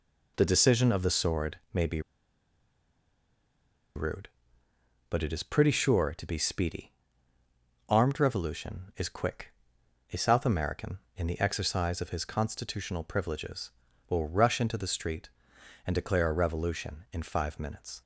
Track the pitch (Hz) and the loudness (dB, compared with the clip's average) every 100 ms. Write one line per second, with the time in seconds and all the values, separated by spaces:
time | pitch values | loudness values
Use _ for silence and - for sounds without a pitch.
0 | _ _ _ - 90 92 139 117 123 98 | _ _ _ 0 4 6 6 6 4 4
1 | 92 - 87 80 78 - _ 92 82 80 | 2 2 0 0 -2 -6 _ -2 0 -2
2 | - _ _ _ _ _ _ _ _ _ | -6 _ _ _ _ _ _ _ _ _
3 | _ _ _ _ _ _ _ _ _ - | _ _ _ _ _ _ _ _ _ -4
4 | 80 - - _ _ _ _ _ _ _ | -4 -4 -12 _ _ _ _ _ _ _
5 | _ 85 78 78 - - 151 131 - 104 | _ -2 -2 -4 -2 4 4 4 2 4
6 | 73 80 - 80 - - 85 - - _ | 2 -4 -6 -4 -2 -2 -2 -2 -14 _
7 | _ _ _ _ _ _ _ _ - 107 | _ _ _ _ _ _ _ _ 2 4
8 | 127 135 139 110 82 - - 90 95 - | 4 4 2 2 -2 -4 -8 -10 -12 -6
9 | - - 90 - - _ _ _ _ _ | -6 -2 -4 -4 -18 _ _ _ _ _
10 | _ - - 120 127 90 73 - - 95 | _ -2 4 4 4 2 0 -4 -8 -10
11 | _ - 85 - 101 - 95 95 87 87 | _ -4 -4 0 0 0 -2 0 0 -2
12 | 90 82 - - 110 - - 104 - 87 | -4 -6 -4 -2 -2 -4 -8 -6 -6 -6
13 | 78 101 90 78 - - - _ _ _ | -2 -4 -2 -6 -6 -10 -14 _ _ _
14 | _ 87 78 90 117 - 113 107 98 - | _ -2 0 4 4 4 -2 -2 -4 -4
15 | 85 80 - _ _ - - - - 87 | -4 -6 -10 _ _ -20 -20 -10 -2 -2
16 | - 92 82 80 85 80 85 80 78 73 | 2 2 4 2 0 0 -2 -4 -8 -12
17 | - 82 - 82 76 - 73 - - - | -8 -8 -2 -2 -2 -4 -10 -10 -14 -16